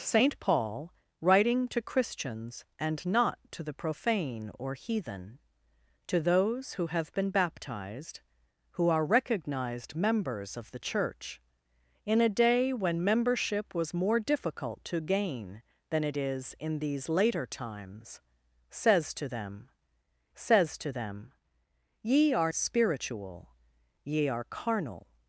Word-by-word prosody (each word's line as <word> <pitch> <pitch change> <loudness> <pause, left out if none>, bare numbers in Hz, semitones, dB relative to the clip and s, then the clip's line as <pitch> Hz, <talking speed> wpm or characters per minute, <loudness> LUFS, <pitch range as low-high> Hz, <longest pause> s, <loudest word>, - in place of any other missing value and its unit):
Saint 255 +6 +4
Paul, 145 - 0 0.3
writing 215 +8 +5
to 240 -1 -2
Christians 120 - -3
and 155 +2 -2
not 230 +7 +3
to 165 - -8
the 150 -1 -6
profane 155 - -2
or 135 +2 -5
heathen, 130 - -6 0.7
to 175 - +2
those 190 +10 +2
who 175 -3 -2
have 165 -1 -2
been 195 0 0
baptized, 140 - -3 0.5
who 170 -1 +2
are 160 -1 +3
recognized 145 - 0
members 160 - -1
of 115 -2 -10
the 125 - -9
Church, - - -3 0.6
in 220 +2 +3
a 230 0 +6
day 240 +4 +4
when 175 -7 0
membership 215 -1 +1
was 165 -2 -1
more 195 +7 +2
difficult 290 +6 -3
to 170 -2 -2
gain 140 - -2 0.3
than 155 -1 +1
it 150 -1 -2
is 135 -2 -3
in 155 0 -3
these 145 -3 -3
later 185 - +2
times, 110 -3 -10 0.5
says 185 -9 +3
to 145 - -5
them 105 -4 -8 0.7
says 195 -9 +4
to 145 -3 -5
them: 105 -4 -8 0.7
"Ye 280 +5 +5
are 165 -7 +2
spiritual: 115 - -1 0.5
ye 150 0 0
are 120 -2 -3
carnal". 215 - -4
165 Hz, 130 wpm, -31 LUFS, 125-215 Hz, 0.7 s, a